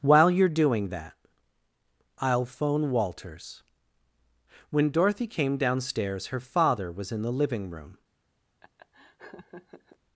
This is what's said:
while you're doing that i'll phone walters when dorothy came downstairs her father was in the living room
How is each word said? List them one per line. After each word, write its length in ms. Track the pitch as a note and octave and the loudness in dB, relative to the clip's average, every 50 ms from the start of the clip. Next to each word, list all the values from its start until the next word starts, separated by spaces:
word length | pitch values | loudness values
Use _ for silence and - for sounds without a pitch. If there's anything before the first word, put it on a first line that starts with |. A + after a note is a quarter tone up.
while 300 | - C3+ D3+ D3+ D#3+ F3+ | 6 6 6 8 8 6
you're 180 | F3+ F#3 F#3+ F3+ | 6 4 2 2
doing 400 | D#3 D#3 D#3 C#3 A#2+ G#2+ G2+ F#2 | 4 2 2 4 2 0 -2 -4
that 240 | F#2 E2+ D#2 E2 - _ _ _ _ _ _ _ _ _ _ _ _ _ _ _ _ _ _ _ _ - | -6 -8 -10 -14 -18 _ _ _ _ _ _ _ _ _ _ _ _ _ _ _ _ _ _ _ _ -4
i'll 260 | C3+ C3 B2 B2 B2+ | 0 0 0 0 0
phone 440 | B2+ - - D3+ D3 D3 D3+ D3+ C#3 | -4 -4 -4 -2 0 0 0 0 0
walters 720 | B2+ A#2+ G#2 F#2 F2 - - F#2 D#2+ D2+ - - - - _ _ _ _ _ _ _ _ _ _ _ _ _ _ _ _ _ _ - - - _ | 0 0 0 0 -4 -10 -14 -14 -14 -14 -16 -18 -18 -20 _ _ _ _ _ _ _ _ _ _ _ _ _ _ _ _ _ _ -20 -20 -14 _
when 180 | D3 D3 D3+ D3+ | 2 2 2 4
dorothy 380 | C3+ D#3+ F3+ G3+ G3+ - A#3+ | 4 4 4 2 2 0 -6
came 320 | G#3+ - - C#3+ C3+ C#3 C3+ | -6 -2 -2 0 0 0 0
downstairs 680 | C3+ B2 B2+ C3 B2+ - - A#2 G2+ G2 G2 F#2+ - - | 0 0 0 -2 -4 -4 -4 -2 -2 -2 -4 -6 -6 -6
her 120 | - B2 | -8 -8
father 500 | B2+ - _ F3 E3 D3 B2+ G#2 F#2+ F2 | -8 -4 _ 2 2 2 2 0 -4 -8
was 220 | E2+ F#2+ G2+ - | -6 -8 -8 -6
in 80 | A#2 G#2+ | -4 -4
the 120 | A2 A#2 | -4 -4
living 360 | B2 C3+ D3 C3 B2 G#2+ G2 F#2 | 0 -2 -2 -2 -2 -6 -6 -8
room 300 | E2+ D#2+ D2+ C#2+ F2+ _ _ _ _ _ _ _ _ _ _ _ _ _ - _ _ _ - _ _ _ - - _ _ - - - F#3 - _ - F3+ _ _ - - _ _ - _ _ _ _ | -10 -12 -14 -16 -20 _ _ _ _ _ _ _ _ _ _ _ _ _ -20 _ _ _ -20 _ _ _ -20 -20 _ _ -20 -20 -20 -20 -20 _ -20 -20 _ _ -20 -20 _ _ -20 _ _ _ _